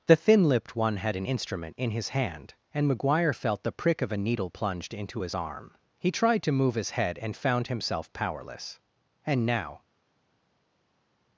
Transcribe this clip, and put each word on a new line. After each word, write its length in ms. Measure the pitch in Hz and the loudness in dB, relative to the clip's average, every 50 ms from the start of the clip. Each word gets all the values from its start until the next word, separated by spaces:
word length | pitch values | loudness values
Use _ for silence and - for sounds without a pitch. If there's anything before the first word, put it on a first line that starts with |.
| _ | _
The 80 | - 165 | 6 6
thin 340 | - - - 220 214 180 147 | 6 8 6 6 8 8 6
lipped 260 | 131 113 _ - - | 4 2 _ -2 -2
one 220 | 117 110 110 107 | 0 2 2 2
had 180 | 95 92 110 98 | 0 -2 -2 -2
an 120 | 95 95 | -2 -2
instrument 500 | 113 135 117 - - - 87 82 80 - | -2 -2 -4 -4 -4 -6 -6 -6 -8 -6
in 140 | - 127 117 | -4 -4 -2
his 180 | 104 117 101 - | -2 -2 -4 -2
hand, 460 | - 135 127 92 78 73 69 - - _ _ _ - | -2 -2 -2 -2 -4 -10 -14 -18 -20 _ _ _ -2
and 160 | 147 147 143 | 0 2 2
McGuire 460 | 135 107 - 139 147 165 175 160 127 | 0 2 2 0 2 2 2 0 -2
felt 280 | - - 120 104 - - | 0 0 -2 -2 0 -2
the 100 | 113 - | -6 -6
prick 280 | - - - 147 - | 0 0 0 2 2
of 120 | 127 98 107 | -2 -2 -2
a 40 | |
needle 320 | 101 98 110 120 110 95 87 | -2 0 0 0 -2 -2 -6
plunged 440 | - - 113 101 92 90 85 - - | -4 -4 -4 -4 -4 -4 -8 -8 -8
into 300 | 104 104 98 - 117 | -8 -8 -6 -6 -6
his 140 | 92 87 - | -6 -4 -4
arm. 400 | 92 85 80 71 71 107 - _ _ _ _ _ _ | -4 -4 -6 -8 -12 -14 -16 _ _ _ _ _ _
He 120 | - 180 | -2 -2
tried 320 | - - 233 226 233 208 - | 0 2 2 2 2 2 2
to 80 | 165 | 0
move 240 | 143 131 135 131 107 | 2 4 2 2 2
his 160 | 113 101 - | 0 -4 -2
head 260 | - - 107 87 85 - | -2 0 0 0 -2 -4
and 160 | 113 107 104 | -6 -6 -6
found 320 | - - 139 123 123 120 | -2 0 0 2 2 0
himself 440 | - 127 110 - - 98 82 82 - | -2 -4 -6 -4 -4 -4 -4 -4 -8
powerless. 680 | _ - - 95 80 69 64 65 - - - - - _ _ _ _ _ _ _ _ _ _ | _ -4 -4 -4 -4 -6 -10 -12 -12 -12 -12 -14 -16 _ _ _ _ _ _ _ _ _ _
And 200 | 156 143 123 113 | 0 0 2 2
now 360 | 117 120 110 85 73 76 - _ _ _ _ _ _ _ _ _ _ _ _ _ _ _ _ _ _ _ _ _ _ _ _ _ _ _ _ _ _ 113 | 0 0 -2 -2 -6 -12 -16 _ _ _ _ _ _ _ _ _ _ _ _ _ _ _ _ _ _ _ _ _ _ _ _ _ _ _ _ _ _ _